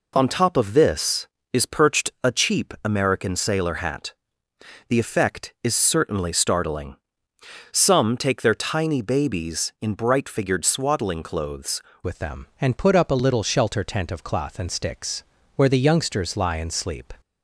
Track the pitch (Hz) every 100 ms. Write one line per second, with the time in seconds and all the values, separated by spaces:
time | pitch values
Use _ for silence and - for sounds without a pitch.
0 | _ 131 131 - 185 143 101 117 127 78
1 | - - - _ _ 123 - - 151 -
2 | - _ 127 - - 185 - - 107 104
3 | 98 95 98 90 - 98 87 80 85 -
4 | - _ _ _ _ _ - - _ 117
5 | 110 - 123 - - _ 120 - - 165
6 | - 101 87 85 - 90 80 76 71 -
7 | _ _ _ _ - - - - - 175
8 | 110 123 139 127 117 104 - 156 160 143
9 | 101 135 147 92 82 78 - _ 110 101
10 | 113 135 131 - 95 92 - - 135 147
11 | 98 82 80 85 73 69 - - _ _
12 | 90 - 78 69 - _ 135 - 196 185
13 | 160 135 131 123 - - 110 110 90 107
14 | 87 95 - 95 73 - 87 - 85 69
15 | - - _ _ _ - 139 131 143 165
16 | - 107 85 - 90 80 80 - 95 65
17 | - - _ _